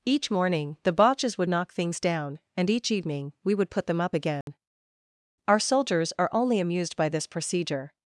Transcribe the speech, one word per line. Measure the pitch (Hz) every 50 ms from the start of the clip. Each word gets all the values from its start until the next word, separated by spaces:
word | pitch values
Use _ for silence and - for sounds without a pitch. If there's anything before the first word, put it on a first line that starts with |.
| _
Each | 247 277 294 - -
morning | 208 185 180 185 180 156 147 143 151 _ _
the | 185 170
Boches | 180 208 240 269 - - 240 -
would | - 180
knock | 170 180 170 180 - -
things | - 175 170 165 -
down, | - 175 170 160 147 143 139 160 _ _ _
and | - 180 185
each | 220 240 - -
evening | 226 196 160 156 147 143 139 143 _ _ _
we | 190 208
would | 196 196 -
put | - 202 -
them | - 170 170
up | 175 180 -
again. | 156 - 165 147 143 - - 143 _ _ _ _ _ _ _ _ _ _ _ _ _ _ _ _ _ _
Our | - 202 214
soldiers | - - 262 269 269 - 190 165 165 165 - -
are | 180 - -
only | 226 247 254 240 202
amused | 180 175 175 180 175 165 -
by | - 160
this | 156 160 156 -
procedure. | - - 170 156 - - 175 165 - 151 135 135 139 _ _ _